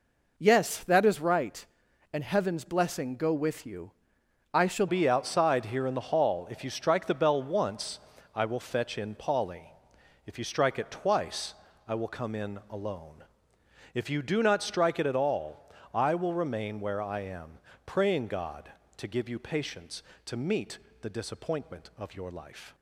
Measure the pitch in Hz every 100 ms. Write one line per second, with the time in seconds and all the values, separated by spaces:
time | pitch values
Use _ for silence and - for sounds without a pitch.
0 | _ _ _ _ 180 226 - - - 180
1 | 208 147 165 175 117 - - _ _ _
2 | _ 151 123 202 185 165 - 175 175 -
3 | 131 123 160 151 156 - 117 90 87 _
4 | _ _ _ _ _ 151 180 - 190 185
5 | 147 127 - 175 160 131 113 127 131 131
6 | - 160 131 90 90 110 135 - - 180
7 | - 147 156 143 131 196 120 110 - -
8 | - - - 110 110 123 - 123 120 -
9 | 107 107 - 135 95 85 85 - _ _
10 | _ _ - - 113 - 135 - - -
11 | 190 208 82 - - - - _ - 113
12 | 113 - 117 107 104 101 - 104 104 92
13 | 80 78 - _ _ _ _ - - 123
14 | - 147 127 208 220 202 - - 170 170
15 | 143 131 143 110 76 73 - - - 110
16 | 135 170 180 170 160 110 107 107 101 101
17 | 104 101 95 92 80 82 - - - 190
18 | 202 170 110 95 82 73 - - _ -
19 | 110 117 113 117 - 156 139 92 82 -
20 | - - - 120 147 208 98 - - _
21 | 113 113 - 107 - 156 - 87 - -
22 | 101 95 90 87 71 - - _